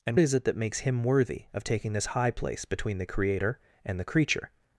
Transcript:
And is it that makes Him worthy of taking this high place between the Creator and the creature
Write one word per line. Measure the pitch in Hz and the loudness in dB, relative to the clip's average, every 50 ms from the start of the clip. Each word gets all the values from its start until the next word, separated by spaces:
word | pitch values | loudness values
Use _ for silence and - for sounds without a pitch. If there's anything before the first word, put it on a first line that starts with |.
| _ | _
And | 117 117 175 | 2 4 4
is | 170 139 | 4 4
it | 135 131 - | 2 2 0
that | 113 - | 0 0
makes | 107 110 107 - - | 0 -2 -2 -4 -2
Him | - 147 127 120 117 | -2 0 0 0 2
worthy | 123 135 139 123 - - - - - | 2 4 4 2 2 -2 -10 -10 -8
of | - 104 | -10 -8
taking | - - 120 104 - 110 | -2 -2 -2 -2 -2 -2
this | 104 104 - - - | -2 -2 -2 -2 -2
high | 123 123 123 | 0 0 0
place | - - - - - - - | 0 -2 -4 -4 -4 -6 -6
between | _ 98 - - 110 101 | _ -6 -4 -2 -4 -2
the | 92 95 | -4 -6
Creator | - - - 98 98 98 95 98 107 - _ _ _ _ _ _ | -4 -2 0 2 2 2 2 0 -2 -2 _ _ _ _ _ _
and | - 95 90 | -6 -4 -4
the | 90 | -4
creature | - - 160 151 - - - - - _ _ _ _ _ | 0 2 2 4 4 2 -2 -2 -10 _ _ _ _ _